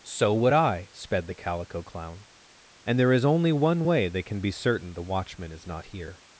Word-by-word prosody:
"So 105 Hz, -, 0 dB
would 120 Hz, +4 st, +4 dB
I," 145 Hz, -, +2 dB
sped -, -, -4 dB
the -, -, -9 dB
Calico 85 Hz, -1 st, -7 dB
Clown. 85 Hz, +4 st, -14 dB, 0.6 s
"And 120 Hz, +2 st, +1 dB
there 125 Hz, 0 st, +5 dB
is 130 Hz, +1 st, +4 dB
only 165 Hz, +3 st, +4 dB
one 160 Hz, +3 st, +2 dB
way 165 Hz, -, +2 dB
they 90 Hz, +2 st, -4 dB
can 100 Hz, +2 st, -8 dB
be 100 Hz, 0 st, -2 dB
certain 90 Hz, -4 st, -2 dB
the 85 Hz, -, -9 dB
watchman 95 Hz, -2 st, -7 dB
is 80 Hz, +3 st, -18 dB
not 85 Hz, -2 st, -11 dB
here." 85 Hz, -5 st, -15 dB
100 Hz, 205 wpm, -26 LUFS, 85-130 Hz, 0.6 s, there